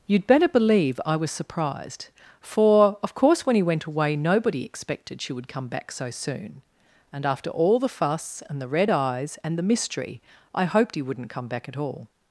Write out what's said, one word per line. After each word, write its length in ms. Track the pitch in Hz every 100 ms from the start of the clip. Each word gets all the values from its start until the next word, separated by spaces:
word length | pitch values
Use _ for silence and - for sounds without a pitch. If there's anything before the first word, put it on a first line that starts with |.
| -
You'd 200 | 196 190
better 200 | 277 339
believe 520 | 247 220 214 143 123
I 100 | 156
was 160 | 156 160
surprised, 760 | - 165 - 151 - - - - _ - _
for, 580 | - - 214 208 208 202
of 100 | -
course, 300 | - 269 339
when 100 | -
he 80 | 226
went 220 | 175 160
away 300 | 160 151 151
nobody 500 | 147 156 208 226 147
expected 560 | - - - 147 - 127
she 120 | -
would 140 | 127 120
come 200 | 135 127
back 240 | 135 -
so 180 | - 127
soon; 520 | - - 127 104 143 _ _ _ _ _
and 120 | 143
after 240 | 139 135 -
all 300 | - 170 240
the 80 | 262
fuss 540 | - 151 156 - - -
and 120 | 143
the 60 | 127
red 240 | 156 208
eyes 480 | 165 131 127 147 -
and 160 | 160 165
the 40 |
mystery 580 | 190 233 - - - 113 _ - _
I 100 | -
hoped 300 | 180 208 -
he 80 | 156
wouldn't 280 | 131 123 117
come 180 | 131 120
back 200 | 120 -
at 80 | 131
all. 320 | 147 - 117 _ _